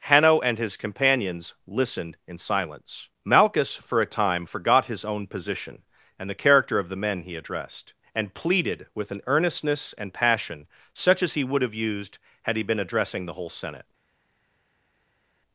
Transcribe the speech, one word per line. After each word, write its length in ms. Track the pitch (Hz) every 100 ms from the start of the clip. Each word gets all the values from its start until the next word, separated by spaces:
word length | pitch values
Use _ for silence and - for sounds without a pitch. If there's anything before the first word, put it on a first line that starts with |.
Hanno 340 | - 143 160 160
and 180 | 123 113
his 200 | 110 -
companions 760 | 104 - 135 135 95 87 85 _ -
listened 500 | 107 127 - 82 80 -
in 120 | 87
silence. 680 | - 98 85 76 - - - _
Malchus 520 | 98 135 208 160 135
for 260 | - - 117
a 60 | 104
time 400 | - 101 87
forgot 420 | 87 104 87 127 127
his 180 | 104
own 220 | 107 104 98
position 560 | 98 90 92 - 58 _ _ _ _
and 140 | 98
the 40 |
character 440 | 98 143 139 127 107
of 120 | 87
the 60 |
men 280 | 95 104 95
he 120 | 85
addressed, 580 | 82 80 87 67 - - _ _
and 180 | 110 104
pleaded 540 | - 170 190 123 85 -
with 160 | 107 101
an 100 | 101 -
earnestness 680 | 147 175 - 151 147 - -
and 180 | 101
passion 520 | - 120 113 - 78 71 _ _
such 300 | - - 185
as 100 | 175
he 100 | 156
would 200 | 127 139
have 100 | 123
used 460 | 110 110 104 101 - _ _
had 140 | - 110
he 60 |
been 160 | 101 107
addressing 460 | 98 113 98 98
the 80 | 87
whole 160 | 80 85
senate. 380 | - 85 71 - _ _ _ _ _ _ _ _ _ _ _ _ _ _ _ _